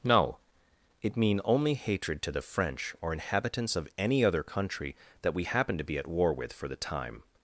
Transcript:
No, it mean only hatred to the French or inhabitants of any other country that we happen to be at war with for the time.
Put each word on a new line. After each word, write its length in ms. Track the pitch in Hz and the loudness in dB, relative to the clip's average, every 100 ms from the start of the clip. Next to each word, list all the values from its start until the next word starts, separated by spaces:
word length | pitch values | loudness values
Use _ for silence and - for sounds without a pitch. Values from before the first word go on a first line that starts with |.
No, 360 | 123 117 69 - _ _ _ _ _ _ | 6 6 6 -2 _ _ _ _ _ _
it 160 | 110 117 | -2 2
mean 240 | 110 101 | 4 4
only 300 | - 127 151 | 4 2 2
hatred 480 | 139 - 98 - 76 | 0 -2 -2 -2 -4
to 80 | - | -4
the 100 | 71 | -4
French 540 | - - 85 65 - - | -4 0 0 -2 -8 -6
or 120 | 82 | -6
inhabitants 640 | 80 - 101 120 - 117 | -6 -2 -2 -2 -4 -2
of 120 | 90 76 - | -2 -4 -2
any 260 | 104 135 | 0 4
other 200 | 110 82 | 4 4
country 520 | - 98 98 - 71 - - - | -2 -4 -4 -4 -8 -10 -20 -4
that 120 | 87 | -2
we 100 | 85 | 0
happen 360 | 87 120 131 87 | -2 0 0 -2
to 60 | |
be 140 | 73 73 | -2 -4
at 100 | 69 | -2
war 260 | 85 87 | 2 2
with 180 | 67 62 | 2 -6
for 160 | - 71 | -8 -8
the 80 | 65 | -6
time. 460 | - 76 60 55 _ _ | -4 -4 -6 -12 _ _